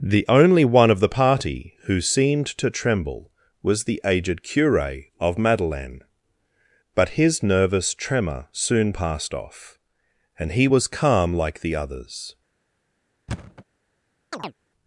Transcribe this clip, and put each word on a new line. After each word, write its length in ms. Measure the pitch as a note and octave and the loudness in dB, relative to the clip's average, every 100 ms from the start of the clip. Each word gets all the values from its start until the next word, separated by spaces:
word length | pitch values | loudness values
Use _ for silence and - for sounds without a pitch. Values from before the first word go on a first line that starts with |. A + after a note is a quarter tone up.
The 220 | G2 G#2 - | 2 0 4
only 380 | B2+ F3 F3+ | 6 6 6
one 240 | C3 A#2+ A#2 | 4 6 6
of 100 | G2 | 4
the 80 | G2+ | 2
party 680 | C3+ C3 C3+ D#2+ B1+ - _ | 2 0 0 -2 -8 -14 _
who 180 | - F#2 | -4 -2
seemed 460 | - - C3+ D3 C#3 - | 0 0 0 0 -4 -4
to 140 | C3+ | -6
tremble 600 | - B2 G#2 D2+ A#1 - _ _ _ | -4 -2 -2 -4 -10 -16 _ _ _
was 220 | F#2 G#2+ | -2 -2
the 180 | - A#2 | -2 -4
aged 380 | G2 F#2 F2+ E2+ | 0 0 -2 -6
curé 680 | - D3 D3+ F#2+ C#2+ C2+ - _ | -4 0 2 2 -2 -10 -18 _
of 180 | E2+ F2+ | -4 0
Madeleine; 640 | A2 A2+ E2+ C#2+ C2 B1+ _ _ _ _ _ _ _ _ _ | 0 0 -2 -6 -10 -16 _ _ _ _ _ _ _ _ _
but 140 | - F#2 | -2 0
his 340 | - D#3+ D#3+ | 2 0 2
nervous 500 | G2+ F#2 F#2+ F#2+ - | 0 2 2 0 -4
tremor 540 | - - C3 F2+ C2 - | -6 -4 -4 -4 -8 -12
soon 420 | - - A#2 G#2+ | -8 -2 0 0
passed 420 | - E2+ D2+ - | -2 -6 -6 -8
off, 440 | C2+ G1+ - - _ _ _ _ _ _ - | -10 -12 -18 -20 _ _ _ _ _ _ -8
and 140 | E2 | -4
he 160 | G#2 | 2
was 220 | C3+ C3 - | 4 4 0
calm 460 | - D3+ A2 F2 | -2 2 2 2
like 280 | F2 D#2 - | 0 -2 -4
the 140 | E2+ | -4
others. 600 | D#2 C#2+ C2 A#1+ - - _ _ _ _ _ _ _ _ _ - - - - - _ _ _ _ _ _ C#4 F3 _ _ _ | -4 -6 -10 -14 -16 -18 _ _ _ _ _ _ _ _ _ -14 -14 -14 -20 -20 _ _ _ _ _ _ -12 -12 _ _ _